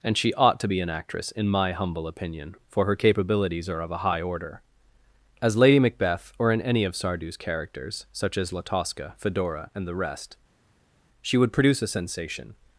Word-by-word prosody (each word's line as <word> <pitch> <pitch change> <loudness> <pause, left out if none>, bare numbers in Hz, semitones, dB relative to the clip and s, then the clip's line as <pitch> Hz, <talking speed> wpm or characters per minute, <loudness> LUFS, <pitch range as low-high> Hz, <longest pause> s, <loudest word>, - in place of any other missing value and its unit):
And 110 -2 0
she 95 - +3
ought - - +6
to - - -1
be 95 -1 0
an 85 -2 -3
actress, 80 -1 -6
in 105 -2 -1
my 95 -2 +2
humble 85 -3 -4
opinion, 80 -1 -10 0.2
for 100 - +1
her 100 0 +2
capabilities 100 -4 +2
are 80 - -4
of 85 - -7
a 85 - -5
high 85 -1 0
order. 90 -1 -7 0.8
As 115 -2 +2
Lady 130 +4 +9
Macbeth, 115 -9 +1
or 115 -1 +4
in 110 0 +1
any 120 -4 +2
of 95 -2 -3
Sardou's 85 -3 -4
characters, 80 -3 -7
such - - -3
as 95 -1 -2
La 90 -1 -6
Tosca, - - -4
Fedora, 90 -6 -3
and 100 -2 -6
the 85 - -7
rest, 95 0 -6 0.8
she - - 0
would 125 -2 +5
produce 140 -3 +4
a - - 0
sensation." 90 -2 -6
95 Hz, 190 wpm, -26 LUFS, 85-110 Hz, 0.8 s, Lady